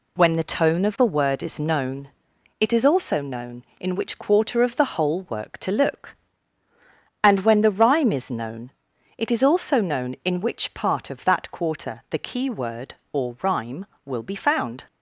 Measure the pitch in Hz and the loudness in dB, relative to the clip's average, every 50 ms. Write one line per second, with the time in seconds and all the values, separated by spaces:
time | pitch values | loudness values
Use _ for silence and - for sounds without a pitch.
0 | _ _ _ 180 180 165 165 165 156 - - - 165 160 165 175 190 214 202 - | _ _ _ 4 4 4 4 0 0 -2 0 2 4 4 4 4 0 0 2 2
1 | 254 214 151 147 143 139 135 135 - - - - 147 156 160 147 131 127 135 139 | 2 2 4 2 2 2 0 -2 -2 -4 -4 -2 0 0 0 0 0 -2 -6 -8
2 | 139 135 _ _ _ _ _ _ _ _ _ _ - - 233 233 214 285 330 370 | -10 -14 _ _ _ _ _ _ _ _ _ _ 0 2 2 4 4 4 4 4
3 | - - 196 151 143 139 131 120 120 123 120 123 - _ _ _ - 185 185 240 | 0 0 -2 -2 -2 -4 -6 -6 -8 -8 -10 -14 -16 _ _ _ -4 -4 -2 -2
4 | - - - _ - - 208 208 220 - - 233 240 247 - - 190 - - - | -4 -6 -8 _ 0 2 4 4 4 2 2 0 0 2 2 0 -2 0 0 0
5 | 156 147 156 185 185 _ 113 107 110 - - - - 190 202 233 285 - - _ | 0 0 0 -4 -6 _ -8 -8 -8 -10 -12 -8 -4 -2 0 2 0 0 0 _
6 | - - - _ _ _ _ _ _ _ _ _ _ _ _ _ _ _ _ _ | -20 -20 -20 _ _ _ _ _ _ _ _ _ _ _ _ _ _ _ _ _
7 | _ _ _ _ - 208 202 196 185 220 220 208 214 214 190 190 226 240 285 330 | _ _ _ _ 4 4 4 6 4 4 4 6 4 2 4 4 4 4 4 4
8 | 311 226 160 131 - - 127 113 113 113 113 113 120 131 _ _ _ _ _ _ | 2 2 2 0 -2 -4 -4 -6 -6 -6 -8 -10 -14 -16 _ _ _ _ _ _
9 | _ _ _ - - - 240 214 254 277 320 359 - - 302 240 202 175 151 131 | _ _ _ -8 -2 -2 0 2 4 4 4 2 0 0 0 0 0 0 -2 -2
10 | 127 123 131 _ _ 180 180 180 180 165 - - - - _ - - 196 156 135 | -4 -6 -8 _ _ -4 -2 -2 -2 -4 -4 -4 -8 -8 _ -4 -2 -2 -2 -2
11 | - - 139 - - 185 180 - - - - - 175 160 156 - - 131 113 110 | -4 -10 -12 -2 0 0 0 0 -2 -14 -6 -4 -2 -2 -2 -4 -6 -10 -10 -10
12 | _ _ - 143 - - - 247 262 269 220 143 123 117 113 117 131 - - _ | _ _ -6 -6 -6 -6 -6 -4 -4 -4 -4 -4 -6 -6 -6 -8 -12 -12 -16 _
13 | _ _ - 143 127 123 120 _ - 196 180 131 113 117 131 165 196 _ _ _ | _ _ -2 -2 -2 -2 -4 _ -2 -2 -2 -2 -4 -6 -10 -10 -10 _ _ _
14 | _ 139 131 117 113 131 202 - - 285 311 302 156 117 117 131 - _ _ _ | _ -6 -6 -6 -6 -6 -10 -2 0 0 0 0 -4 -6 -8 -12 -16 _ _ _